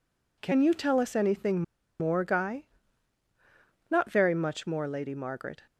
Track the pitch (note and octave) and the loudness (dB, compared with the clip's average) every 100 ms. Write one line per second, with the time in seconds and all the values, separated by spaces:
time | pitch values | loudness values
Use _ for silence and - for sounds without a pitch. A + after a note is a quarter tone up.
0 | _ _ _ _ - C4+ D4 E4 C#4+ C4 | _ _ _ _ 0 4 4 2 2 2
1 | B3 A3+ G3+ G3+ G#3 F#3 E3+ _ _ - | 2 0 2 0 0 -2 -4 _ _ -4
2 | D#3+ F3 F3+ F#3 F#3+ B3+ - _ _ _ | -2 0 0 -2 -2 -8 -14 _ _ _
3 | _ _ _ _ _ _ _ _ _ E4 | _ _ _ _ _ _ _ _ _ 0
4 | - G#3+ F#3 E3+ D#3 D3 - D#3+ D3 C#3+ | 2 2 4 2 -2 -4 -6 -4 -4 -4
5 | C#3 C#3 C3 C3 - D#3 _ | -6 -6 -8 -8 -10 -14 _